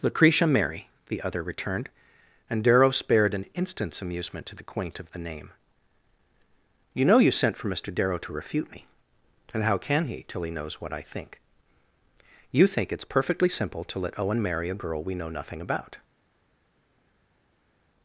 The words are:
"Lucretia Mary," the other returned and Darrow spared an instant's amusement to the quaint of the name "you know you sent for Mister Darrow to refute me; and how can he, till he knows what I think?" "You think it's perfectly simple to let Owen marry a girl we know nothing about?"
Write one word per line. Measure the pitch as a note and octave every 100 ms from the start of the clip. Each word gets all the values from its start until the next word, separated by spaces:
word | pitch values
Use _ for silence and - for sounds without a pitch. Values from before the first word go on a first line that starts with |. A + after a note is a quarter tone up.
"Lucretia | B2+ - D#3+ - E3
Mary," | B2+ D2+ E2 - _ -
the | G2+
other | F#2 F2
returned | E2 - - F#2+ C3+ _ _ _ _ _ _
and | A2
Darrow | A2+ A#2+ C3+
spared | C3 - A2+ G#2
an | G2 F#2+
instant's | - F#3 - F2+ -
amusement | F2+ F2 F2 E2+ -
to | F#2
the |
quaint | - - F2 -
of | E2+
the | F2
name | E2 D#2 E2+ _ _ _ _ _ _ _ _ _ _ _ _ _ _
"you | B2+
know | C3+ A#3+
you | E3
sent | - A#2+ -
for | G#2
Mister | F#2 -
Darrow | F#2 F#2+ F2+
to | -
refute | D#2 - D3+ -
me; | - - _ _ _ _ _ -
and | A2
how | G#2+ G2
can | - D3 D3
he, | D#2+ -
till | F#2+
he | E2+
knows | E2 D2+ -
what | E2
I | D2+
think?" | - G2 - - _ _ _ _ _ _ _ _ _ - _
"You | B2 F#3+
think | - F#2+
it's | F2
perfectly | - C3 - - F3+
simple | - G2 E2
to | E2+ G2
let | F2 -
Owen | G2 A#2
marry | G2 E2 E2+
a | G2
girl | E2+ D#2
we | E2+ F#2
know | E2
nothing | D#2+ - E2
about?" | F#2 - - - _ _ _ _ _ _ _ _ _ _ _ _ _ _ _ _ _ _ _ _